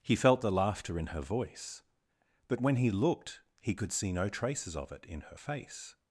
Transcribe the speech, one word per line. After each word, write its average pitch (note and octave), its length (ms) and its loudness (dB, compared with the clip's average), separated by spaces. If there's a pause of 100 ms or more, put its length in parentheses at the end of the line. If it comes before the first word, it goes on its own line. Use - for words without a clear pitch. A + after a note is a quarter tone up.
He A#2+ 120 6
felt B2+ 260 6
the A2 100 2
laughter F#2+ 480 0
in E2 100 0
her D#2+ 140 -6
voice, - 600 -6 (640)
but B2 140 0
when C3+ 160 4
he B2 140 4
looked A#2+ 500 0 (200)
he G#2 140 0
could - 180 -4
see F#2+ 200 -2
no F2+ 160 0
traces A#2+ 460 -4
of C#2+ 160 -6
it - 140 -16
in D2+ 160 -10
her - 160 -18
face. - 600 -12 (140)